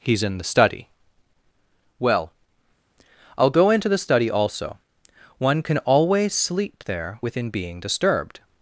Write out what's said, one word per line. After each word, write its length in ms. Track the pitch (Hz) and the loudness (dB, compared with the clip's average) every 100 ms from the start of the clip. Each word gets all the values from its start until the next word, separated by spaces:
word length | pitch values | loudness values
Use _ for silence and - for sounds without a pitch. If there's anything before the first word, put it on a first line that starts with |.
"He's 220 | - 107 | 0 0
in 160 | 104 95 | 0 -6
the 40 | |
study." 460 | - - 107 - - _ _ _ _ _ _ _ _ _ _ _ | -2 2 2 2 -18 _ _ _ _ _ _ _ _ _ _ _
"Well, 340 | 123 101 80 _ _ _ _ _ _ _ _ _ - - | 0 0 -2 _ _ _ _ _ _ _ _ _ -20 0
I'll 140 | 131 | 2
go 180 | 160 196 | 4 4
into 180 | 220 202 | 2 0
the 100 | 196 | -2
study 320 | - 123 113 | 0 0 2
also. 500 | 101 104 - - - _ _ _ _ - _ | 0 -2 -4 -12 -12 _ _ _ _ -20 _
One 240 | 131 151 | 0 0
can 160 | 160 147 | 0 -2
always 540 | - 139 165 196 208 | 2 4 4 2 0
sleep 500 | - - 180 208 _ | -2 -4 -4 -6 _
there 340 | - 90 82 110 | -8 -6 -6 -8
within 300 | 120 127 120 | -6 -6 -6
being 300 | 104 87 87 | -6 -6 -8
disturbed." 580 | 98 - 190 117 73 - _ _ | -8 -2 0 0 -4 -16 _ _